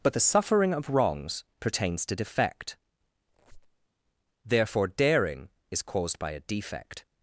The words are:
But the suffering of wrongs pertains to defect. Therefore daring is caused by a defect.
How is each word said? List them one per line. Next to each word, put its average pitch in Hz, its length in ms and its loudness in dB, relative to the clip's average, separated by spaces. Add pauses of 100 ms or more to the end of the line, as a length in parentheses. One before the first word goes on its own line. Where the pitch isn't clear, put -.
But 135 120 2
the - 80 0
suffering 196 520 4
of 151 160 -4
wrongs 87 540 0 (160)
pertains 90 460 -2
to 98 100 -4
defect. - 640 -4 (1700)
Therefore 110 440 2
daring 98 640 0 (200)
is 85 140 -6
caused 87 340 -4
by 76 140 -6
a 76 80 -10
defect. - 640 -8 (200)